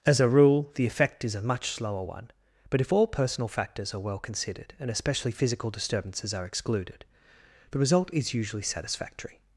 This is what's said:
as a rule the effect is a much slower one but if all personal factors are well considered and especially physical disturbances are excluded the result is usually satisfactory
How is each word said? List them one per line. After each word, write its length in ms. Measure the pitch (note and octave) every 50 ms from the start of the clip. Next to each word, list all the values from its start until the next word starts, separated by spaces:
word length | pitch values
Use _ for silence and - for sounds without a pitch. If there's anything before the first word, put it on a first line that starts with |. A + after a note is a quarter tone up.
| _
as 160 | D3+ C#3+ -
a 80 | C3
rule 440 | A#2+ B2+ C#3+ C#3+ C#3 C#3+ D3 D3 - -
the 120 | - B2+
effect 360 | A2+ - - D3+ - - _ -
is 120 | A#2 G#2
a 80 | G2+ G#2
much 260 | B2 B2 - - -
slower 340 | - - A#2 G#2+ G2+ F#2+
one 300 | F#2+ F2+ F2 F#2 A2+ - _ _ _ _ _ _ _ -
but 100 | - C3
if 140 | C3 -
all 160 | F3+ G3+ A3 A3
personal 400 | - - C3+ B2 - - A#2+ A2
factors 440 | - - G2+ - _ - G2+ -
are 80 | - G2+
well 200 | G2 G#2 G2 G2
considered 540 | - - G#2 - - - F#2 - - - - -
and 140 | C#3 B2
especially 400 | A2 - - D3 C3+ - - B2
physical 400 | A2+ - C3+ A#2+ A#2+ - - A2+
disturbances 600 | G#2+ G#2 - - A#2 G2+ F2+ F#2+ F#2 - - G2+
are 140 | G#2+ F#2+ F2+
excluded 580 | F2+ - - - - A#2 G2+ F#2 - - _ - _ _ _ _ _ _ - - _ _ _ _ _
the 80 | - C#3
result 280 | C#3 C3 F3 F3+ F#3 - -
is 180 | D#3 A#2+ -
usually 300 | - A#2 G#2+ G#2 A2 G#2+
satisfactory 760 | - - - E2+ - - - - - - _ - - - - _ _ _ _